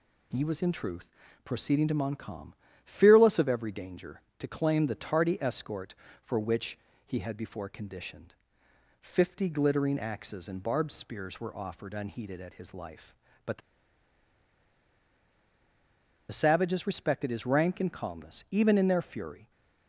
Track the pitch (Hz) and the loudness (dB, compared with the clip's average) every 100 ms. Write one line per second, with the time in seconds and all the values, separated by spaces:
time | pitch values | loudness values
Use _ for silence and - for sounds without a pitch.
0 | _ _ _ 123 151 156 175 170 104 87 | _ _ _ -4 -2 0 -2 -2 -6 -6
1 | - _ - - - 117 - 143 151 151 | -12 _ -20 -20 -6 -4 0 2 2 0
2 | 139 139 - 82 76 - _ _ - - | -2 -4 -8 -12 -14 -20 _ _ -20 8
3 | 202 220 226 208 131 120 113 98 95 87 | 10 12 10 6 2 0 -2 -6 -10 -12
4 | 78 78 _ _ - - 160 156 147 113 | -14 -18 _ _ -12 -2 0 2 2 -2
5 | - 160 165 175 131 - - 101 95 - | -2 0 0 0 -2 -4 -8 -10 -10 -18
6 | - - - 113 107 113 - - _ _ | -20 -20 -4 -2 0 -2 -2 -12 _ _
7 | _ 120 101 104 110 110 98 - 101 95 | _ -6 -6 -8 -8 -8 -10 -8 -12 -10
8 | - 85 82 _ _ _ _ _ _ _ | -14 -16 -20 _ _ _ _ _ _ _
9 | - - 180 - 190 147 143 143 139 139 | -2 2 2 2 -2 2 2 2 0 -2
10 | 110 104 - 98 90 95 101 135 160 - | -4 -6 -8 -10 -8 -6 -2 -2 -2 -6
11 | - 107 92 - 113 - 95 90 101 104 | -10 -10 -10 -8 -10 -8 -10 -10 -10 -8
12 | 101 123 101 90 90 - 98 92 85 78 | -8 -8 -10 -10 -12 -14 -16 -14 -14 -16
13 | - _ _ _ - - _ _ _ _ | -20 _ _ _ -10 -10 _ _ _ _
14 | _ _ _ _ _ _ _ _ _ _ | _ _ _ _ _ _ _ _ _ _
15 | _ _ _ _ _ _ _ _ _ _ | _ _ _ _ _ _ _ _ _ _
16 | _ _ - - 156 165 180 180 - - | _ _ -10 2 4 4 2 0 -4 -4
17 | - 135 135 117 123 143 170 - 180 - | -2 -2 -2 -4 2 2 2 0 -6 -4
18 | 101 82 76 - - 196 220 208 190 180 | -8 -8 -12 -14 -4 2 4 4 4 2
19 | - - 82 - - _ _ _ | -2 -8 -8 -12 -20 _ _ _